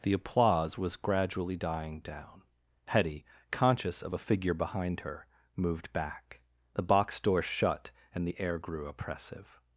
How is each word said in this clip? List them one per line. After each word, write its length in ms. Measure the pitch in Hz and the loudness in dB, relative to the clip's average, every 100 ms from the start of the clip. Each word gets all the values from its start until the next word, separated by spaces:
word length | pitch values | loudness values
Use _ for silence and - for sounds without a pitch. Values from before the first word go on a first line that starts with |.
The 100 | 101 | 2
applause 640 | 98 - - 117 85 80 - | 0 2 4 6 6 0 -2
was 180 | 92 | -4
gradually 640 | - - 95 92 95 90 | -2 0 2 0 -2 -4
dying 460 | 90 87 80 78 78 | -4 -4 -4 -6 -8
down. 420 | 80 73 76 - _ _ _ _ - | -10 -12 -14 -20 _ _ _ _ 2
Hetty, 380 | 117 85 76 _ - _ | 2 2 -4 _ -20 _
conscious 500 | - 127 123 92 - | 2 4 4 -2 -4
of 140 | 87 | -6
a 60 | 90 | -6
figure 360 | - 101 92 | 0 2 2
behind 480 | 85 82 95 90 87 | 0 -2 -2 -2 -4
her, 240 | - 76 - _ _ - | -6 -10 -16 _ _ -2
moved 360 | 90 82 - | 0 0 -4
back. 500 | 87 76 - _ - _ _ _ | -6 -6 -10 _ -20 _ _ _
The 80 | - | -6
box 380 | 90 98 101 - | 6 6 6 0
door 220 | 107 90 | 2 2
shut 500 | - - 98 76 - _ _ | 2 0 0 0 -8 _ _
and 140 | 90 | -4
the 140 | 87 - | -4 -2
air 180 | 90 85 | -4 -4
grew 300 | 85 80 73 | -6 -8 -8
oppressive. 720 | - - 78 - - 98 - _ | -10 -8 -8 -10 -14 -16 -20 _